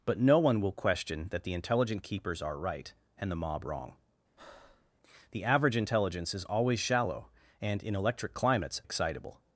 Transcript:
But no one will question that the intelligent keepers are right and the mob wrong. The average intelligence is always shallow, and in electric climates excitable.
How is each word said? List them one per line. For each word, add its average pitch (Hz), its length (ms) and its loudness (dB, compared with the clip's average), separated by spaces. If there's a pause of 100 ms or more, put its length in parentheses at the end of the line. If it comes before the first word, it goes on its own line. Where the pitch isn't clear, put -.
But 104 140 0
no 135 200 8
one 127 220 4
will 98 100 2
question 85 580 -2
that 87 140 -4
the 92 100 -4
intelligent 110 500 0
keepers 92 380 -4
are 73 160 -4
right 78 360 -6 (240)
and 101 140 -4
the 87 40 -2
mob 80 300 -4
wrong. 67 300 -6 (1300)
The 98 140 -6
average 135 320 4
intelligence 98 580 0
is 92 100 -6
always 117 360 2
shallow, 107 500 0 (300)
and 101 220 -2
in 104 140 -2
electric 104 380 -2
climates 120 480 0
excitable. - 600 -6 (140)